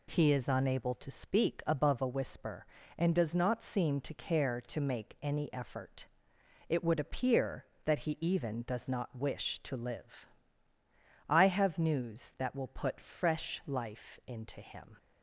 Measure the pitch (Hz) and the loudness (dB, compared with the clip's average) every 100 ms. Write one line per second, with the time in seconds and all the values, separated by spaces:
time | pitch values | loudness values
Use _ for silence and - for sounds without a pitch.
0 | - - 151 143 127 131 135 131 123 123 | -2 4 6 4 4 2 2 0 -2 -4
1 | - - - 208 196 - - 147 147 135 | -6 -8 0 2 2 0 -2 2 2 2
2 | 131 131 131 - 117 92 - - - - | 0 -2 -4 -6 -8 -10 -14 -20 -20 0
3 | 170 165 165 175 180 226 - 202 170 170 | 2 4 2 2 2 0 -2 0 2 0
4 | - 156 - 165 135 123 - 156 143 120 | -4 -14 0 2 2 -2 -4 -2 0 -2
5 | - - 143 147 147 120 - 107 95 - | -6 -8 -4 -2 -2 -6 -8 -10 -12 -16
6 | - _ _ _ _ - - - 165 160 | -18 _ _ _ _ -20 -2 0 2 0
7 | - - 247 208 107 80 - _ - 151 | 0 0 4 4 4 -4 -12 _ 0 0
8 | - 151 170 185 117 110 120 127 - 127 | 0 -2 0 0 0 -4 -4 -4 -2 -4
9 | - 123 139 - - - - 127 120 107 | -4 -2 -2 -2 -6 -6 -8 -6 -4 -6
10 | - - - - _ _ _ _ _ _ | -10 -20 -20 -20 _ _ _ _ _ _
11 | _ - - 156 190 185 196 165 160 147 | _ -20 2 6 6 4 0 2 0 0
12 | 120 107 - - 131 139 131 - 135 - | -2 -10 -16 -6 -4 -4 -8 -4 -4 -4
13 | - - 175 160 - - - 135 117 107 | -16 -2 0 0 -4 -8 -4 -4 -4 -10
14 | - - - 117 110 - - 92 - 107 | -18 -18 -10 -10 -8 -12 -14 -16 -16 -20
15 | _ _ | _ _